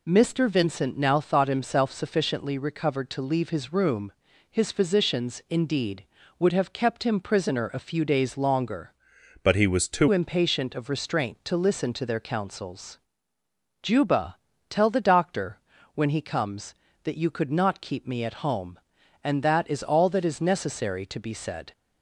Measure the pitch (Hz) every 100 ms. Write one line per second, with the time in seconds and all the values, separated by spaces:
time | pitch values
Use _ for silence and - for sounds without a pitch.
0 | - 190 247 - 254 185 165 - 131 110
1 | 139 147 - 147 135 135 127 147 135 -
2 | 151 165 151 147 143 139 143 - 160 135
3 | 131 - 135 165 165 156 123 180 185 110
4 | 101 _ _ _ _ - 220 - 180 208
5 | 202 127 123 - _ 165 160 151 110 95
6 | _ _ - _ 175 180 185 - 233 -
7 | 240 208 - 208 170 127 107 127 - 160
8 | 151 135 131 135 139 131 123 92 - _
9 | _ _ _ - 98 95 101 90 - -
10 | 147 175 170 180 170 - 127 139 117 139
11 | - 165 120 - - 175 190 196 127 117
12 | 120 113 - 113 101 - 95 92 - -
13 | _ _ _ _ _ _ _ _ - 247
14 | 220 127 87 - _ _ _ - 220 240
15 | 196 180 165 - 92 - _ _ _ -
16 | 147 151 - 143 104 101 - _ _ _
17 | - 151 160 - 143 156 190 - - 131
18 | - 123 117 - 156 113 90 90 _ _
19 | _ _ 147 143 147 160 165 147 - 151
20 | 180 190 170 147 165 190 147 - 107 92
21 | 98 - 113 107 - 82 76 _ _ _